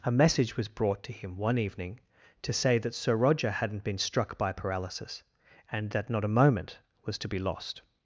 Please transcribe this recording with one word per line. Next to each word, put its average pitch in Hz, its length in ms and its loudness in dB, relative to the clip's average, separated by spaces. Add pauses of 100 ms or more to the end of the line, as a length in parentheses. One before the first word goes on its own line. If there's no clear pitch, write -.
A 131 80 0
message 135 460 4
was 107 100 -2
brought 104 360 0
to 123 100 -12
him 92 240 -10
one 113 220 2
evening 95 400 -4 (420)
to - 100 -4
say 120 280 2
that 117 160 -4
Sir 120 200 0
Roger 127 360 2
hadn't 101 320 -4
been 98 160 -4
struck - 380 -2
by 95 140 0
paralysis, - 720 -6 (480)
and 107 200 -4
that 104 180 -2
not 107 160 0
a 104 40 0
moment 113 500 4 (260)
was - 140 -6
to - 80 -6
be 104 100 -2
lost. - 460 -4 (220)